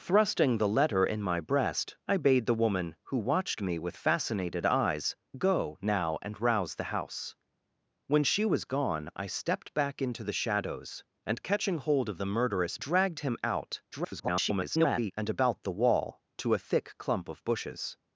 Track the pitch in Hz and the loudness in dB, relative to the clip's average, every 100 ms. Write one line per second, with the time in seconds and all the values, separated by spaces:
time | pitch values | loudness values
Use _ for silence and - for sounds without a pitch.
0 | - 196 208 - 139 113 104 113 151 98 | 4 4 4 4 4 4 2 4 4 4
1 | 95 107 98 87 80 139 98 - - - | 2 2 0 0 2 2 2 -2 -6 -10
2 | - 196 139 131 113 113 113 95 85 85 | -2 2 4 4 4 2 4 2 0 -6
3 | - 131 107 165 175 - 95 82 85 - | -4 -2 0 0 -2 -4 -2 0 -4 -2
4 | 151 165 - 104 87 87 82 127 104 78 | 0 0 -2 -2 -2 0 2 2 2 0
5 | - - _ 131 190 165 78 78 104 101 | -4 -8 _ -2 0 0 -2 -4 0 0
6 | 82 80 104 107 120 110 87 - 92 104 | 0 -2 -6 0 2 2 -2 -6 -4 -4
7 | 76 - - - _ _ _ _ _ _ | -4 -10 -12 -14 _ _ _ _ _ _
8 | - 151 143 - 214 135 - 135 127 78 | 0 2 2 0 2 0 0 -2 0 -2
9 | 76 - 98 - - - - - 143 - | -4 -8 -8 -6 -4 -4 -2 -2 -2 -2
10 | 127 117 101 95 117 104 90 69 67 - | -4 -2 -4 -2 0 0 -2 -6 -8 -14
11 | _ _ - - - 202 - 165 156 143 | _ _ -4 -4 -2 -2 0 -2 2 2
12 | 110 87 98 104 123 95 87 - 135 180 | 2 -2 -2 0 0 0 0 -2 0 0
13 | 190 160 - 117 117 90 - - _ 139 | 0 -2 -4 -2 -2 -2 -4 -14 _ -8
14 | 160 - - 90 - 98 82 160 160 110 | -8 -4 -2 -2 0 -2 0 2 2 2
15 | 107 110 107 101 127 107 101 90 120 92 | -2 -2 -4 0 0 0 -4 2 2 2
16 | - - _ - 117 107 - 170 - - | 0 -12 _ -6 0 0 2 -2 -2 -10
17 | - 110 87 80 - 117 - - - - | -2 -2 -2 -6 -2 -2 -4 -8 -10 -12
18 | _ | _